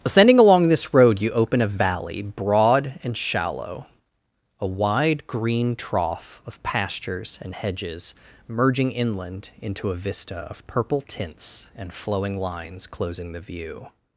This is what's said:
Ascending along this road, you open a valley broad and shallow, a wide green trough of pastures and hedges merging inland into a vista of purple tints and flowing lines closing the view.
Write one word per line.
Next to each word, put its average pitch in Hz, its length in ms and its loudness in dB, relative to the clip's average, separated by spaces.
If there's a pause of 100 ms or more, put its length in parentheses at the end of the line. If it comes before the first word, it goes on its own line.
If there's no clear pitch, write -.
Ascending 240 360 8
along 185 300 8
this - 260 2
road, 117 260 8
you 107 80 0
open 117 320 2
a 110 60 2
valley 92 560 -2
broad 110 720 2 (100)
and 120 120 -6
shallow, 85 720 -6 (720)
a 104 60 -4
wide 104 600 0
green 117 480 0
trough - 720 -4
of - 160 -18
pastures - 800 -6
and 92 100 -10
hedges 90 640 -6 (340)
merging 127 440 0
inland 101 580 -4 (100)
into 104 300 -6
a 90 60 -4
vista 95 400 -6
of - 320 -12
purple 135 340 -4
tints - 760 -10
and 95 160 -12
flowing 98 460 -4
lines 87 480 -8
closing 87 460 -6
the 85 80 -10
view. 82 480 -12 (300)